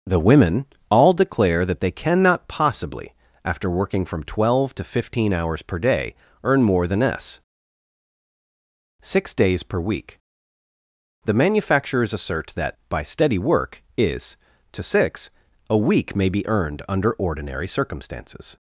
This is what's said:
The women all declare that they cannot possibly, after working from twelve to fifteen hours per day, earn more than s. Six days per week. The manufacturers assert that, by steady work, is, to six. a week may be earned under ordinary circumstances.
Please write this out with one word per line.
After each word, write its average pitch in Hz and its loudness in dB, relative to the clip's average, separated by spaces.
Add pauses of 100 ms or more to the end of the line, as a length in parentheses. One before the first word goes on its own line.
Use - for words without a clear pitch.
The 90 2
women 107 6 (240)
all 135 6
declare 98 2
that 90 -2
they 92 0
cannot 180 0
possibly, - -4 (320)
after 85 -2
working 92 0
from 82 -6
twelve 123 0
to - -8
fifteen 113 -2
hours 85 -2
per - -8
day, 85 -2 (280)
earn 131 4
more 90 4
than 98 0
s. - -4 (1600)
Six - -2
days 92 2
per - -6
week. 87 -6 (1040)
The 104 0
manufacturers 139 2
assert 85 -6
that, 76 -6 (100)
by 78 -4
steady 127 0
work, 98 -2 (120)
is, 80 -2 (340)
to - -10
six. - -2 (400)
a 110 2
week 135 0
may 98 2
be 95 -2
earned 82 -2
under 98 0
ordinary 76 -6
circumstances. - -8 (180)